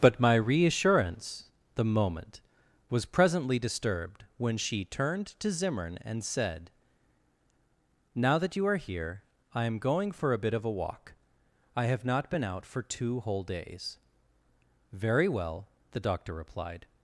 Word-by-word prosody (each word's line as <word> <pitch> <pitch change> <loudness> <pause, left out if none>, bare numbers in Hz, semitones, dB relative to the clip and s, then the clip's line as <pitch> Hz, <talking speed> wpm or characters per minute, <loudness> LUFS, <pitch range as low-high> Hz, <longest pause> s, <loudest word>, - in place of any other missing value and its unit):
But 125 -5 +9
my 120 -1 +8
reassurance 140 - +4 0.2
the 115 - +2
moment 105 -7 0 0.5
was 120 -4 +1
presently 170 - +4
disturbed 105 -4 -3
when 115 -2 0
she 110 -1 -1
turned 155 - -2
to 215 - 0
Zimmern 165 - -2
and 110 -1 -6
said: 95 - -2 1.4
"Now 130 +6 +5
that 190 +1 -2
you 195 0 +2
are 205 0 +3
here, 90 - -7 0.3
I 115 0 0
am 115 -1 -1
going 175 - +1
for 150 -6 0
a 120 - +2
bit 110 +2 -1
of 115 -1 -1
a 115 - 0
walk; 90 -6 -6 0.6
I 120 - +2
have 125 +1 0
not 130 +2 +1
been 175 -6 0
out 95 -3 -5
for 130 - -6
two 125 +1 -3
whole 100 -4 -3
days." 90 0 -7 0.9
"Very 115 - +3
well," 85 - -4 0.2
the - - -4
doctor - - -2
replied. 85 +1 -9
115 Hz, 150 wpm, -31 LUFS, 95-135 Hz, 1.4 s, But